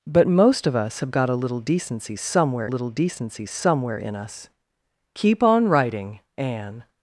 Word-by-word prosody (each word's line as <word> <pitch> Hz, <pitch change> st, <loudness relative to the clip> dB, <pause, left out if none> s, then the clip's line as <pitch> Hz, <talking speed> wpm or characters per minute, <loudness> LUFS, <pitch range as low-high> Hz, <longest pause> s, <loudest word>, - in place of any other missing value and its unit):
But 175 Hz, +1 st, +5 dB
most 195 Hz, +6 st, +5 dB
of 145 Hz, -5 st, +1 dB
us 110 Hz, +3 st, -3 dB
have 135 Hz, -3 st, -5 dB
got 130 Hz, -1 st, +1 dB
a 125 Hz, -, 0 dB
little 125 Hz, -1 st, -4 dB
decency 115 Hz, -6 st, -4 dB
somewhere 130 Hz, -, 0 dB
little 125 Hz, -1 st, -5 dB
decency 120 Hz, -5 st, -5 dB
somewhere 125 Hz, -, -1 dB
in 105 Hz, 0 st, -8 dB
us. 100 Hz, 0 st, -12 dB, 0.7 s
Keep 215 Hz, +2 st, +1 dB
on 230 Hz, -1 st, +5 dB
writing, 110 Hz, -, 0 dB, 0.2 s
Anne." 115 Hz, -4 st, -7 dB
125 Hz, 160 wpm, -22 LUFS, 110-170 Hz, 0.7 s, But